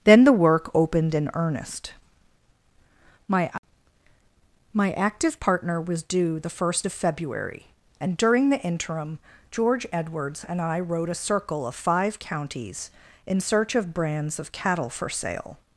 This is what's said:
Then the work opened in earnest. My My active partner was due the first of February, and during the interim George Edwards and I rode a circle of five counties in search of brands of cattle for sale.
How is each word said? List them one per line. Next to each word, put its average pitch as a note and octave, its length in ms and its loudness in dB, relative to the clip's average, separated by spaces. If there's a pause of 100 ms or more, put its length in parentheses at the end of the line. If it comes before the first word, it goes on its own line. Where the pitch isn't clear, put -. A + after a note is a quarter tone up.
Then G#3+ 200 12
the C4+ 100 10
work E3 400 4
opened D#3+ 400 2
in D3+ 220 0
earnest. - 560 -4 (1400)
My F3+ 240 2 (1200)
My G3+ 200 2
active G#3+ 460 -2
partner F3 400 0
was E3 220 -4
due E3+ 380 -2
the E3 100 -8
first F3 380 -2
of F#3+ 80 -4
February, C#3+ 720 -4 (320)
and F3 180 -4
during A#3+ 320 4
the C4+ 120 2
interim D#3+ 580 -6 (320)
George A#3 400 0
Edwards D#3+ 560 -6
and F3 140 -4
I E3 180 -2
rode E3+ 300 -4
a F3 60 -4
circle D3+ 520 -4
of B2 80 -8
five F#3 460 0
counties C#3+ 680 -10 (360)
in F#3+ 140 0
search G#3+ 340 0
of F#3 220 -2
brands D3+ 420 -4
of D#3 140 -12
cattle F3 400 -4
for - 180 -8
sale. - 480 -8 (180)